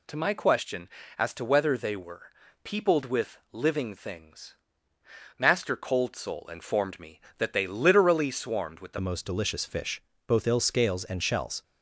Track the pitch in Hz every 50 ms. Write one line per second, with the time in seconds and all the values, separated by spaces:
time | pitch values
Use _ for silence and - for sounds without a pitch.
0 | _ - - 151 160 190 208 - - 196 131 120 - - - 90 87 _ - -
1 | - - - - 113 120 - - 123 113 139 147 147 151 135 117 - 107 104 98
2 | 87 85 87 87 - - _ _ - - _ _ _ - 208 208 208 202 175 147
3 | 131 120 127 120 107 - - _ _ _ - 110 131 156 147 151 127 110 101 -
4 | - 110 90 82 80 78 76 - - - _ _ _ _ _ _ _ _ _ _
5 | _ - - - - - _ _ 123 143 175 180 - - 131 - - - 131 127
6 | 127 120 - - - 101 82 76 - - 82 85 - - 120 104 98 95 90 -
7 | 82 78 - _ _ - _ _ 117 - - 101 95 90 98 107 135 175 190 208
8 | 185 175 170 156 151 135 123 - - 120 113 104 87 78 80 85 92 - - 98
9 | 95 92 90 - - - 90 101 104 - - - - - - - - - - -
10 | _ _ _ _ _ - 117 110 - 117 120 120 - - - 127 120 104 90 92
11 | 95 - 92 90 - - 123 95 64 - - - _ _ _ _